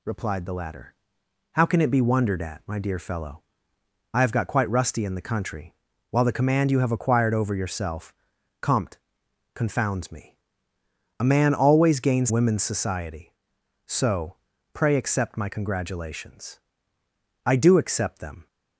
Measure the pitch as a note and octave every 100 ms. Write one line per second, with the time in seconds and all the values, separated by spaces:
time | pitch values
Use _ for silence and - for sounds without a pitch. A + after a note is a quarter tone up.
0 | - G#2+ A2+ G2 F2 F2+ E2 D2 - _
1 | _ _ _ _ _ - E3 E3+ D3 C3
2 | A#2+ B2+ A#2 F2+ E2 D#2 - G#2 G2 F2+
3 | - F2 D2+ D2 _ _ _ _ _ _
4 | _ B2 B2+ A2+ G2+ C#3+ A2+ A#2+ B2 -
5 | G#2 F#2 - A2+ F#2+ D#2 D#2+ _ _ _
6 | _ A#2 B2 A2+ C3 C3+ C#3 C3+ B2 A2+
7 | - A#2+ A2+ A2 G#2 G2 F#2 - F#2+ E2
8 | - _ _ _ _ _ - A#2+ F2 -
9 | _ _ _ _ _ - A2+ - G#2 F#2+
10 | E2 D#2 - _ _ _ _ _ _ _
11 | _ _ B2+ C#3+ D3 C#3 C#3 D#3 E3 C#3+
12 | C#3 B2+ B2 A2+ A#2+ G#2+ - G#2 G#2+ F#2
13 | E2 D#2 - _ _ _ _ _ _ -
14 | B2 F#2+ D#2+ - _ _ _ - D3+ C#3+
15 | - - A#2 - G2+ - G2+ F#2 E2+ F2+
16 | E2 D2+ D2 B1+ - - _ _ _ _
17 | _ _ _ _ B2 C3 D#3+ F#3 - -
18 | G#2 _ D2+ E2+ - _ _